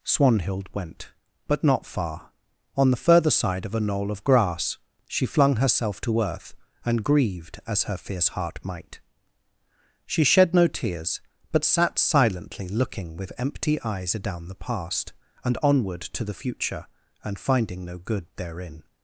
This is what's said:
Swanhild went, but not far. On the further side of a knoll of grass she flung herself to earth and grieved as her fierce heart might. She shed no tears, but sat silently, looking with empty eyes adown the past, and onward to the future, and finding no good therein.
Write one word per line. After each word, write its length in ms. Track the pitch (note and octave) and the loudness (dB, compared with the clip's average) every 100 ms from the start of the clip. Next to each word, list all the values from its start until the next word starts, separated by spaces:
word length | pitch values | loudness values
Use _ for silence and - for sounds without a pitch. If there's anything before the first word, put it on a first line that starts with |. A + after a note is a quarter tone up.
Swanhild 640 | - - C#3 A2 F2 F#2+ F#2+ | 0 4 4 4 0 -6 -6
went, 400 | G2+ E2+ - - _ _ _ - | -8 -8 -12 -18 _ _ _ -4
but 160 | C#3+ | 2
not 220 | D3+ C3 | 4 2
far. 460 | - - E2 D#2 - _ _ _ _ | -2 -4 -4 -6 -14 _ _ _ _
On 160 | - C3+ | 0 2
the 120 | B2 | 2
further 260 | - E3+ D3+ | 4 4 6
side 360 | - G#2 F#2 | 2 2 -2
of 100 | F#2+ | -4
a 40 | A2+ | -2
knoll 320 | G#2 G2+ G2+ | -2 -2 -4
of 120 | G2+ | -4
grass 540 | - B2+ F#2+ E2+ - - _ _ _ | 4 4 4 0 -2 -4 _ _ _
she 180 | - | -4
flung 320 | B2+ - C#3+ A#2 | 0 2 4 4
herself 440 | C3 - A2+ G2+ | 4 2 0 -2
to 200 | - A2+ | 0 0
earth 340 | G2 E2 - - _ _ | 0 -4 -12 -20 _ _
and 200 | A#2+ A#2 | -2 0
grieved 560 | G#2 D3 A#2 F2 E2 - - | 2 2 2 -2 -12 -14 -2
as 160 | G#2 | -2
her 140 | - F#2+ | 0 -4
fierce 320 | - F#2 - | -6 -2 0
heart 340 | - E2+ - | 0 -6 -6
might. 360 | G2 F2 - - _ _ _ _ _ _ _ _ _ _ | -8 -8 -12 -20 _ _ _ _ _ _ _ _ _ _
She 180 | - - | -6 0
shed 300 | D3 - F#3 | 2 4 4
no 140 | F3 E3+ | 4 2
tears, 540 | - A2 E2+ E2 - _ _ _ | 0 -4 -2 0 -2 _ _ _
but 140 | D#3 | 2
sat 340 | - - F3 - | 4 4 2 2
silently, 680 | - D3 A#2 F2+ F2+ - F#2 | 4 6 4 0 -8 -10 -4
looking 500 | G#2+ B2+ - E2+ E2 | -2 -2 -4 -8 -8
with 160 | F#2+ - | -10 -4
empty 420 | C3 - - D3+ | -6 -2 -2 -2
eyes 340 | A2+ G2 F#2 | -2 -4 -2
adown 320 | G#2+ F#2+ F2 E2 | -2 -4 -6 -10
the 80 | |
past, 580 | F#2+ - G#2+ E2 - - - _ _ | -10 -4 -4 -4 -6 -6 -14 _ _
and 140 | B2+ B2 | -4 0
onward 380 | C#3+ C#3+ G2 F2 | 2 2 0 -6
to 220 | - - | -6 -4
the 100 | G#2+ | -4
future, 520 | G2 B2+ - - E2 - _ _ _ | -4 -6 -6 -8 -8 -12 _ _ _
and 160 | G#2+ G2 | -8 -6
finding 460 | - C3 A2 F2+ | 0 0 0 -6
no 140 | F2 F2+ | -8 -10
good 280 | F#2 G#2 E2 - | -4 -4 -4 -10
therein. 480 | F2 E2+ F2 D2+ - _ | -8 -8 -10 -14 -20 _